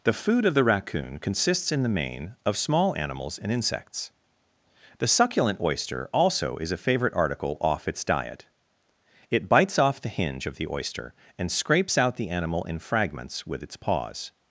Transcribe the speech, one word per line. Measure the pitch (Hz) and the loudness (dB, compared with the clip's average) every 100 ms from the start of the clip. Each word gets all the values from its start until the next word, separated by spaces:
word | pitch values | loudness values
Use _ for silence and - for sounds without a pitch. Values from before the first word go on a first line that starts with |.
The | - | 0
food | 110 - 240 | 0 2 4
of | 214 | 4
the | 139 | 4
Raccoon | 117 98 - 80 65 71 | 4 4 0 -4 -4 -4
consists | - 98 - 180 - | -4 0 0 0 0
in | 147 | 0
the | 123 | 0
main | 95 65 64 82 123 | 0 -2 -6 -10 -4
of | - 104 | -4 -2
small | - 156 190 82 | 0 2 2 0
animals | 73 65 69 - | -4 -4 -8 -6
and | 104 | -2
insects. | 120 110 52 - - - _ _ _ _ _ _ _ - - | -2 -2 -4 -8 -12 -12 _ _ _ _ _ _ _ -20 -4
The | 131 | 0
succulent | - 247 233 117 95 | 4 4 4 2 2
Oyster | 85 73 - 64 65 | 0 0 -4 -6 -2
also | 135 185 - 67 - | 2 2 2 -4 -4
is | 82 | -4
a | 87 | -2
favorite | - 127 120 | 0 0 0
article | 92 78 71 71 76 | 2 0 0 -4 0
off | 80 76 - | 0 0 -2
its | - | -4
diet. | - 76 60 - - _ _ _ _ _ _ _ _ | 0 0 -2 -12 -18 _ _ _ _ _ _ _ _
It | 113 92 | -2 6
bites | 120 190 - | 4 6 4
off | 139 135 | 2 2
the | 120 | -6
hinge | - 82 67 - | 0 0 0 -6
of | |
the | 65 80 | -6 -6
Oyster | 71 65 - 60 _ - - | -4 -4 -8 -12 _ -20 -6
and | 87 | -4
scrapes | - - 156 185 - | -2 2 2 4 2
out | 127 | 2
the | 123 98 | 0 -2
animal | 87 82 85 | -2 0 -2
in | - 82 | -2 -6
fragments | - 117 98 71 65 - | -2 0 0 -4 -10 -12
with | - 67 | -8 -8
its | - - | -8 -8
paws. | - 82 55 - - _ _ | -2 -2 -2 -10 -14 _ _